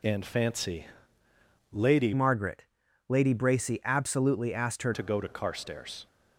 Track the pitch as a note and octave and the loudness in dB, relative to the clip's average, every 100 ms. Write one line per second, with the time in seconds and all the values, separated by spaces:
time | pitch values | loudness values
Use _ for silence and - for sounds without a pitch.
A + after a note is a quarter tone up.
0 | A2 G2+ F#2+ A#2+ A#2 - - E2 - - | 0 -2 -2 0 0 -2 -6 -8 -12 -20
1 | _ _ _ _ _ _ _ G#2+ A#2+ D3 | _ _ _ _ _ _ _ 0 4 6
2 | A#2 C3 C3 A#2+ F#2+ - _ _ _ _ | 4 2 2 2 -2 -6 _ _ _ _
3 | - C3 C3+ A2+ B2+ B2+ - A2+ - C#3 | 0 2 4 4 2 2 0 -4 -2 -2
4 | C3 C3+ C3+ G#2 A#2+ A2 A#2+ - B2+ A2 | 0 0 2 2 -2 -2 -4 -2 -2 -2
5 | G2 G#2 F#2+ - G2 - - D2 - - | -2 -2 -2 -6 -6 -6 -10 -12 -14 -16
6 | - _ _ | -18 _ _